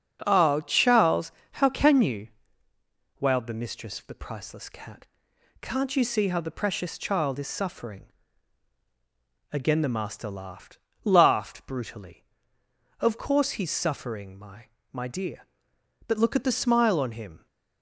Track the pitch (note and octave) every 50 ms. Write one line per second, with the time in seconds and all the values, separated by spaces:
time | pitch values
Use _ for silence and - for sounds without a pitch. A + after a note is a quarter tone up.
0 | _ _ _ _ - G#3 G3+ F#3+ E3 D3+ C#3+ D3+ D#3 - - - - B3 B3 A#3
1 | F3+ E3 E3 E3+ E3+ - _ _ _ _ - - C#4 C4+ C4+ - - D4+ C#4+ C4+
2 | A3 C#3+ A2+ G2+ G#2+ - _ _ _ _ _ _ _ _ _ _ _ _ _ _
3 | _ _ _ _ C3+ C3+ C3 B2+ A2+ A#2 A2+ A2+ A#2+ A2+ - - - G#2 - -
4 | _ - - _ - - A2+ G#2 - - - - - - - - - A2+ G#2+ -
5 | - _ _ _ _ _ _ _ _ _ _ _ - - A3+ C4 C4+ C4 - C#4+
6 | B3 - - A3 G#3 F#3 F3+ F3 D#3 D#3+ _ - - G3+ - - F#3 E3+ - -
7 | - - G3+ F3+ D#3 C#3 C3 C#3 C#3 - - - G3+ F3 - - - A2+ G2+ F#2
8 | - - _ _ _ _ _ _ _ _ _ _ _ _ _ _ _ _ _ _
9 | _ _ _ _ _ _ _ _ _ _ - D3 B2+ D#3 D3+ D#3+ D3+ C3+ A#2 A2
10 | G#2+ G#2 - - - G#2 G2 F#2+ F#2+ F#2 F2+ F2+ - - - _ _ _ _ _
11 | _ G#3+ F#3+ F3+ D#3+ C#3+ B2 A2 G2+ - - - _ - C3 B2+ A2+ - - A2
12 | F#2+ F2 F2+ _ _ _ _ _ _ _ _ _ _ _ _ _ _ _ _ _
13 | - A#3 A3 - - - C#4 C#4+ C4+ - - - F#3 D3+ - - - E3+ C#3+ -
14 | - B2+ A2+ G#2 G2+ F#2+ F#2+ G2 G#2 G2+ G2 G#2+ A2+ _ _ _ _ _ - B2+
15 | B2 B2+ B2 F3+ G3 D#3+ - - - _ _ _ _ _ _ _ _ _ _ _
16 | - - A3+ G#3+ A3 A3+ - B3 - C4+ A3 - - A#3+ A#3+ A#3+ A#3+ A3+ F#3+ D#3
17 | C3 A#2+ A2 A2+ G#2+ F#2 D#2+ - _ _ _ _ _ _ _ _